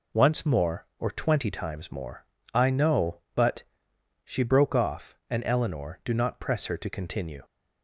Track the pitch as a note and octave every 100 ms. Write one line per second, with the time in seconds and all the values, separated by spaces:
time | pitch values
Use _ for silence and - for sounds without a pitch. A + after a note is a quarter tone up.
0 | _ A2 C#3 D#3 D3+ A#2 F2 E2 _ _
1 | A2 - - D3+ G#2 - E2+ D2+ - C#2+
2 | B1 - _ _ - A#2 C3 C3 D#3 C3
3 | E2+ - _ - A#2+ - - _ _ _
4 | _ _ - - A#2+ C3+ C#3+ C3 F#2+ D2
5 | - _ _ A#2 - B2 A#2 D#2 D2 -
6 | - A#2 A#2+ - - A#2 - F2 G2+ -
7 | F2+ G#2+ E2+ C#2+ - _ _ _